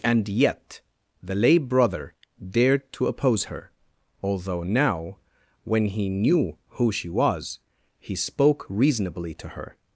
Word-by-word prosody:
And 115 -3 +2
yet 100 - 0 0.4
the 95 +1 -6
lay 120 +12 +6
brother 125 - +1 0.3
dared 130 +8 +2
to - - -1
oppose 125 -8 +1
her, - - -12 0.5
although 95 -3 -3
now, 95 - 0 0.5
when 110 -1 +1
he 100 -1 -2
knew 115 - +1
who 120 -3 0
she 100 -4 -4
was, - - -1 0.4
he 95 - -8
spoke 140 +11 +2
reasonably 95 - 0
to - - -12
her. - - -12
105 Hz, 135 wpm, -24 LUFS, 95-130 Hz, 0.5 s, lay